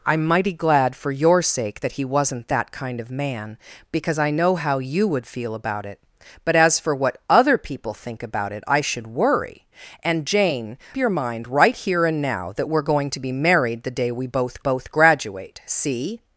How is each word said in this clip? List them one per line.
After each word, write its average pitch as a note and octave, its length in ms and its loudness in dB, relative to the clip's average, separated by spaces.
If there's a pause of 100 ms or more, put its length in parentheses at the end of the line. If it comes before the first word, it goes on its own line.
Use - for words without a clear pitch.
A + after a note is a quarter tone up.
I'm D#3 220 0
mighty F3+ 280 2
glad C#3+ 420 2
for - 160 -6
your D#3+ 320 4
sake A2 380 -4
that B2+ 120 -4
he C#3 120 -4
wasn't C3+ 420 -2
that B2 240 -2
kind B2+ 280 -8
of A#2 120 -10
man, B2 480 -6 (320)
because D#3+ 260 -2
I D3+ 140 2
know F3 240 2
how D3 240 -2
you D3 280 0
would C3+ 200 -2
feel A#2 260 -6
about G#2+ 320 -4
it, G2+ 160 -12 (420)
but E3 120 0
as D#3+ 240 6
for D3+ 160 -2
what C3 240 0 (100)
other B3+ 300 6
people A#2 340 -8
think A#2 300 -12
about G#2 280 -4
it, G#2 160 -10
I D3 140 4
should A#2+ 240 -6
worry! D3 600 -2 (360)
And E3 220 -2
Jane, C#3 540 -2 (180)
your B3+ 140 0
mind A#2+ 380 -4
right D#3 260 4
here F3 300 0
and D#3+ 180 2
now G2 300 -2
that A2+ 160 -4
we're D#3 140 0
going C#3+ 280 0
to C3+ 100 -8
be B2+ 120 -6
married C3+ 500 2
the B2+ 80 -4
day B2 220 -2
we B2+ 160 -6
both B2 340 -4
both C3 320 -2
graduate, C3+ 720 2
see? D3 560 -6 (160)